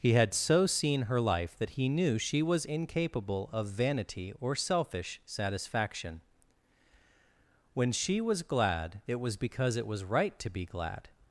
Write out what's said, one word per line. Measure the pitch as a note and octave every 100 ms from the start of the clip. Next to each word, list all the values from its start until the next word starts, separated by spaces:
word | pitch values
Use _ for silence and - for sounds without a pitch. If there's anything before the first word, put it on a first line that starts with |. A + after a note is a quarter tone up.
He | B2
had | A#2 A2
so | - - D#3+
seen | F#3+ - D3+ C#3
her | A2 B2
life | A2+ F2 E2+ -
that | A2
he | - C3
knew | D3+ F3+ A2
she | - D3
was | D#3+ E3+
incapable | - D3+ E3+ E3 E3 B2 G2+ G2 G2
of | A2 G#2
vanity | G2+ B2+ C#3 G2+ - F#2 -
or | B2 C#3+
selfish | - F3 D3+ F2+ E2+ - -
satisfaction; | - G2+ G2 - A#2 G#2 - F2 E2 _ _ _ _ _ _ _ _ _ _ _ _ _ _ _
when | C3 B2
she | A2+ - G3+
was | A3+ G3
glad | E3 C3+ G2+ E2+ E2 G2+ -
it |
was | A#2+ A#2+ G2+
because | A#2+ - B2+
it | A#2 A2
was | G#2
right | F#2+ A#2+ G3 -
to | A#2
be | F#2+ F2
glad. | F2 E2 G2+ - _ -